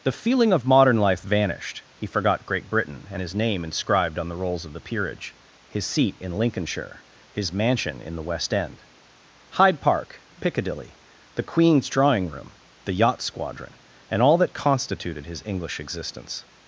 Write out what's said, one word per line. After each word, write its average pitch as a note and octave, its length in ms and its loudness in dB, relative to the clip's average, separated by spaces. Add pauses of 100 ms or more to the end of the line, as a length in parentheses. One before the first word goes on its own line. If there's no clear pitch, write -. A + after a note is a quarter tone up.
The C#3 80 0
feeling A#3 400 2
of C#3 140 2
modern C3 320 8
life G2 240 2
vanished, G#2 640 -2 (120)
he G#2+ 120 -8
forgot G2 400 0
Great F#2 240 -4
Britain F#2 400 -2
and F#2+ 100 -6
his F2 160 -6
name G#2 300 0
inscribed E2+ 520 0
on E2+ 120 -4
the E2+ 80 -8
rolls F2+ 260 -4
of D#2 80 -12
the D#2+ 80 -12
peerage, F2+ 560 -6 (320)
his G#2 180 -4
seat A2+ 360 0
in F#2 100 -6
Lincolnshire, E2+ 720 -4 (260)
his F#2+ 220 -6
mansion G2+ 480 -2
in D2 160 -10
the E2 80 -8
West E2 300 -4
End, F2+ 300 -4 (680)
Hyde F#3+ 300 4
Park, - 420 0 (160)
Piccadilly, F2+ 580 -4 (380)
the - 80 -2
Queen's E3 460 4
Drawing B2+ 400 2
Room, C#2+ 240 -12 (320)
the G2 80 -2
Yacht A2+ 280 2
Squadron, - 520 -8 (360)
and G#2+ 120 2
all D3 160 6
that F3 160 0
constituted F2+ 720 -2
his E2 200 -10
English F2+ 360 -6
existence. - 640 -10 (220)